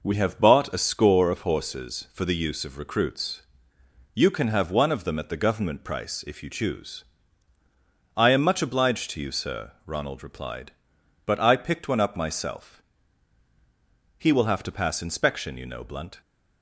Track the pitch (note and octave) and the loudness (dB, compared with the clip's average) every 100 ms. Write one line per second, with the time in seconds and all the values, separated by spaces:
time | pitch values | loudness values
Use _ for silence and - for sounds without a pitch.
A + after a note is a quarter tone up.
0 | G2+ G2+ F#2+ - G#2+ C3+ C#3 F2+ - - | -2 0 0 6 8 8 6 -4 -4 4
1 | G#2+ F#2 F2 F2 F#2+ D#2 - C2 B1+ - | 6 6 4 2 0 -2 -2 -10 -10 -12
2 | - - F2+ F2 D#2 C#2+ D2+ C2+ C#2+ A2 | -14 -6 -2 0 -2 -4 -10 -10 -6 -2
3 | D2+ - - - _ _ _ _ _ _ | -2 -2 -10 -10 _ _ _ _ _ _
4 | _ - F3+ F3+ A#2+ G#2+ E2+ G2 D3+ C3+ | _ 2 2 4 0 0 2 2 2 0
5 | E2+ D#2 - D#2+ G#2 G#2+ F#2 C#2+ - C2 | -4 -4 -6 0 0 0 -4 -6 -8 -8
6 | A1+ - - - C#2 - G#2 A#1 - - | -8 -10 -12 -12 -12 -4 -4 -4 -12 -18
7 | _ _ _ _ _ _ _ _ _ _ | _ _ _ _ _ _ _ _ _ _
8 | _ - A#2+ C3+ D#3 F#3+ C#3 C3 B2+ A2+ | _ 2 4 4 2 0 -2 0 0 0
9 | - E2+ C#2 - D2 A#1 A1 _ - D#2 | -6 -8 -8 -6 -6 -8 -12 _ -10 -8
10 | C#2+ C2+ C#2 - C2 A#1+ - _ _ _ | -6 -10 -14 -12 -10 -10 -14 _ _ _
11 | _ _ - G#2 A2+ C3 - D#3+ - A#2+ | _ _ -2 2 4 4 2 -6 -2 0
12 | G2+ - D#2+ - - - - _ _ _ | 0 0 -6 -4 -8 -10 -16 _ _ _
13 | _ _ _ _ _ _ _ _ _ _ | _ _ _ _ _ _ _ _ _ _
14 | _ _ D#3+ C3+ A2 G2 - F#2 E2+ - | _ _ 4 4 4 0 -2 -4 -4 -2
15 | E2+ - C#3+ - - B1+ B1+ A#1+ A#1+ C#2 | -8 0 0 0 -10 -10 -12 -12 -10 -10
16 | F2 - _ _ _ _ | -10 -16 _ _ _ _